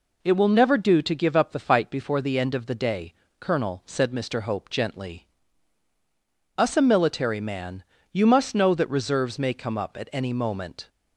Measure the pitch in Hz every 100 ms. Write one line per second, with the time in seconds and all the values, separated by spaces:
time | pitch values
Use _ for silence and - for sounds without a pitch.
0 | _ _ 180 185 202 214 247 277 196 170
1 | - 156 165 160 156 139 - 123 110 139
2 | - 143 135 131 131 131 120 117 123 98
3 | 85 _ _ _ - 160 107 92 - -
4 | 127 123 113 120 104 101 _ - 110 90
5 | 95 85 _ _ _ _ _ _ _ _
6 | _ _ _ _ _ - 233 - 269 202
7 | 160 - 123 107 107 98 90 95 _ _
8 | _ 180 214 254 - 208 190 170 165 139
9 | 117 139 127 117 135 123 113 110 95 -
10 | 110 139 131 123 117 95 90 - - _
11 | _